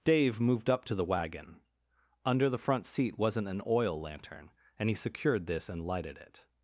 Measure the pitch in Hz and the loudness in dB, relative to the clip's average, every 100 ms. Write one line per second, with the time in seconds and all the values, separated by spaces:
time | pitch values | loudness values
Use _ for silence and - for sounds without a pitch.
0 | - 160 135 110 120 120 110 127 - 101 | 6 6 4 4 2 4 2 0 0 -2
1 | 87 90 82 78 76 - _ _ _ _ | 0 0 -2 -8 -16 -20 _ _ _ _
2 | _ _ 131 127 135 123 - 127 - - | _ _ 0 2 2 2 2 0 0 -2
3 | 120 - 110 113 98 95 - 117 110 78 | -2 2 0 0 -4 -6 0 2 2 -2
4 | 78 76 - 73 - _ _ _ 110 104 | -6 -10 -14 -18 -18 _ _ _ -2 -2
5 | - - 151 113 85 82 - 87 82 90 | -4 -2 0 0 -2 -4 -4 -6 -4 -4
6 | 80 - - - _ _ | -6 -12 -20 -20 _ _